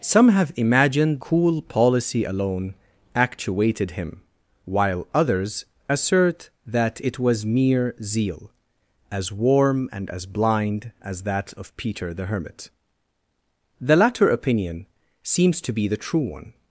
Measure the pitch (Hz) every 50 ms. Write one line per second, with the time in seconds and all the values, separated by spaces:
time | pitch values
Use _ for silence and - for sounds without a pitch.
0 | - - - 214 247 240 196 196 180 139 - - 117 113 120 131 139 143 131 143
1 | 156 156 151 131 - - 160 170 170 170 165 156 - - - 113 117 127 127 123
2 | 120 - - 117 - - 95 95 98 98 92 92 92 95 95 _ _ _ _ _
3 | _ _ _ 120 123 123 - - - 117 92 98 107 113 110 - 101 90 - 101
4 | 87 78 - - _ _ _ _ _ _ _ _ _ 92 95 101 101 98 92 90
5 | - _ - 143 165 135 101 92 95 104 - - - _ _ _ _ - 139 139
6 | - - 185 185 180 175 170 _ - _ _ _ _ 117 110 120 113 113 - -
7 | - 127 - - 123 123 120 110 107 110 113 131 131 131 131 127 123 120 - -
8 | 110 101 104 113 107 95 80 76 - - _ _ _ _ _ _ _ _ _ _
9 | _ _ 104 98 95 - 101 101 113 127 135 139 139 139 135 135 131 - - 98
10 | 98 - 87 92 95 95 95 104 110 110 110 107 104 104 104 104 107 117 _ _
11 | - 101 95 90 95 101 98 98 98 - - - 98 - _ - - 113 101 -
12 | 95 87 85 92 92 92 104 98 - - - - - - _ _ _ _ _ _
13 | _ _ _ _ _ _ _ _ _ _ _ _ _ _ _ _ 123 127 156 170
14 | 208 247 240 - 214 - 120 120 - 135 120 107 95 85 82 85 92 _ _ _
15 | _ _ _ _ _ - - - 175 180 160 - - - 110 110 104 98 107 104
16 | - - - 165 139 95 73 73 - - _ _ _ _